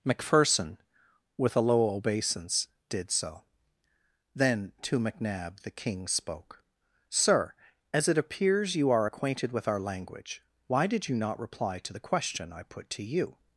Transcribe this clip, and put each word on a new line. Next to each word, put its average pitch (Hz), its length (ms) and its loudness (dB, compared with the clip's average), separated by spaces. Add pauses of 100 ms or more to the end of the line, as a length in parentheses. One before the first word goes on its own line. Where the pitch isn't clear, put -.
MacPherson 127 720 4 (600)
with 123 180 2
a 120 60 6
low 113 340 4
obeisance, 104 720 -2 (220)
did 92 220 -4
so; 80 320 -4 (880)
then 117 480 2
to - 180 0
MacNab 101 640 -4
the 104 100 -12
king 92 360 -6
spoke, - 560 -6 (460)
"Sir, 131 440 2 (400)
as 151 140 2
it 165 100 4
appears 190 580 0
you 143 140 2
are 113 160 4
acquainted 127 480 -2
with 117 160 -2
our 104 120 0
language, 95 640 -8 (260)
why 139 200 2
did 214 200 -2
you 131 80 -2
not 110 240 -2
reply 98 400 -6
to - 140 -12
the - 80 -12
question - 520 -4
I 82 120 -12
put - 280 -16
to - 120 -10
you?" 139 340 -4 (180)